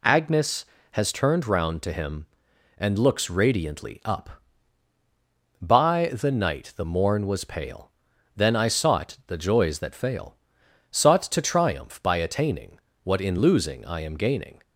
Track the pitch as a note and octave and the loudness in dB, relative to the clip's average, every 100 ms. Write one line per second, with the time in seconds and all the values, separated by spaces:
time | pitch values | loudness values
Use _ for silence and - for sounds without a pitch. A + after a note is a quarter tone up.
0 | G#2+ D3+ D#3 D#3 D3+ - - _ _ - | 4 2 2 0 0 -6 -10 _ _ -2
1 | G#2+ - C3+ E3+ A#2+ F#2 D#2+ E2 - E2 | -2 0 0 0 2 0 0 -4 -6 -6
2 | D2 D2+ D#2 _ _ _ _ _ G#2 G2+ | -6 -6 -12 _ _ _ _ _ -2 2
3 | C3 - - F2+ A2+ A2+ D#2 D2 - - | 2 0 -4 2 2 2 -4 -8 -12 -10
4 | - G2 - - _ _ _ _ _ _ | -6 -6 -8 -20 _ _ _ _ _ _
5 | _ _ _ _ _ _ E2+ A#2 D#3+ E3+ | _ _ _ _ _ _ 4 4 6 2
6 | E3+ A#2 C#3+ B2+ F#2 D2 - - E2 F2 | 0 -2 -2 0 0 -2 -10 -8 -4 0
7 | G2+ G#2 G2+ G2 - - C#2+ - - _ | 2 0 -2 -4 -6 -8 -10 -12 -20 _
8 | _ _ _ - G#2+ A#2 A2+ - D#3+ F#2 | _ _ _ 2 2 4 0 2 2 2
9 | - - _ E2+ E2+ A2+ E2+ D2+ D2 - | -2 -16 _ -6 2 2 2 -2 -8 -6
10 | C3 A#2 - _ _ _ _ _ _ - | -6 -6 -10 _ _ _ _ _ _ 4
11 | D3+ F#3 - - - F3 E3 C#2 C2+ - | 6 4 2 -4 0 0 0 -2 -10 -6
12 | F#2 F2 E2 - D3+ E2 - - _ _ | -2 0 -2 -2 -2 -4 -10 -20 _ _
13 | - F#2+ F#2+ F2 D3 F#3 D#2 C2+ - E2+ | -2 -2 0 2 4 4 0 -10 -8 -8
14 | D#2 D#2 A2 C3 - - _ | -6 -2 -2 -2 -6 -18 _